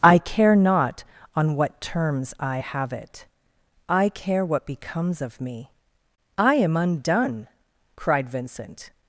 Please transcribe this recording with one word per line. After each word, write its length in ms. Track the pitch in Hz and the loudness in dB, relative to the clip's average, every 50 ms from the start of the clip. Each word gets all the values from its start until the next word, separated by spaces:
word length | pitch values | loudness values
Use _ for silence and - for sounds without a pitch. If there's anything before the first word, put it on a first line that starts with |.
| - | 8
"I 140 | 175 175 | 8 6
care 380 | 175 - - - 226 214 214 214 | 6 4 0 0 4 4 6 6
not 480 | 202 190 190 190 175 135 120 - - - - - - - _ _ | 6 6 4 4 2 0 0 -4 -10 -20 -20 -20 -20 -20 _ _
on 200 | 156 156 156 151 | -2 0 0 0
what 240 | 139 151 - - _ | 0 -2 -2 -4 _
terms 540 | - - - 170 165 156 143 131 131 - - - | -14 -8 -4 -2 -2 -2 -2 -4 -6 -8 -8 -8
I 180 | 147 135 131 | -6 -6 -6
have 360 | 131 - - - 139 135 127 127 | -6 -8 -8 -6 -6 -6 -6 -8
it 320 | 110 113 - - - - _ _ _ _ _ _ _ _ _ _ _ _ | -10 -12 -16 -20 -20 -20 _ _ _ _ _ _ _ _ _ _ _ _
I 220 | - 175 185 196 208 | -2 0 2 2 0
care 360 | - - - 190 185 190 190 | -2 -6 -4 -2 0 0 0
what 220 | 170 151 135 _ | 0 -2 -4 _
becomes 540 | - 135 - - - - 165 170 180 180 - | -6 -12 -12 -12 -10 -6 -4 -2 -2 -2 -4
of 200 | 143 117 - - | -6 -10 -8 -10
me 300 | 131 123 123 113 123 - _ _ _ _ _ _ _ _ _ _ _ _ _ | -10 -10 -10 -12 -14 -18 _ _ _ _ _ _ _ _ _ _ _ _ _
I 180 | - 208 254 294 | 0 2 2 4
am 220 | 294 208 165 160 | 4 2 2 2
undone!" 720 | 165 175 180 175 147 123 165 170 220 254 277 117 110 107 _ _ _ _ _ _ _ _ _ _ | 2 0 0 -2 -2 0 0 0 0 0 -2 -4 -8 -12 _ _ _ _ _ _ _ _ _ _
cried 340 | - - 175 151 139 131 123 | -6 -2 0 0 0 -2 -4
Vincent. 640 | 127 127 123 123 - - 110 92 82 - - - _ _ _ | -8 -8 -8 -8 -12 -14 -14 -14 -16 -18 -20 -20 _ _ _